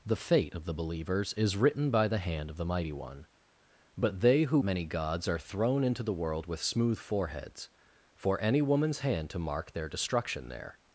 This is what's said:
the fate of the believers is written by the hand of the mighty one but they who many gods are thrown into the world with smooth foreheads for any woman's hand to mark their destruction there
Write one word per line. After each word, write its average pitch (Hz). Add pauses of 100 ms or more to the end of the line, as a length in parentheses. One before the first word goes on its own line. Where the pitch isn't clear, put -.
the 110
fate 113
of 82
the 85
believers 82
is 107
written 143
by 110
the 107
hand 82
of 76
the 85
mighty 85
one 69 (680)
but 101
they 131
who 143
many 95
gods 80
are 85
thrown 117
into 123
the 110
world 82
with 82
smooth 117
foreheads - (440)
for 95
any 120
woman's 143
hand 87
to -
mark 78
their 80
destruction 76
there 60 (160)